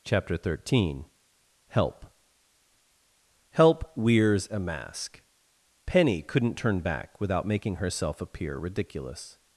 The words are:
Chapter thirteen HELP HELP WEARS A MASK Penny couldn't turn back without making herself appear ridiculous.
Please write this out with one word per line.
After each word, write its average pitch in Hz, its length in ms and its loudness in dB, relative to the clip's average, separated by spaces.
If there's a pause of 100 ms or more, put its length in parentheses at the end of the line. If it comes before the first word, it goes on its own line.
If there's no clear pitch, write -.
Chapter 92 320 0
thirteen 80 680 0 (600)
HELP - 440 -2 (1400)
HELP 160 480 4
WEARS 110 520 4
A 107 80 -6
MASK - 680 -8 (640)
Penny 131 360 2
couldn't 120 340 0
turn 101 240 0
back 80 400 -6
without 95 260 -2
making 104 300 -4
herself 87 460 -4
appear 76 360 -8
ridiculous. 76 840 -10 (160)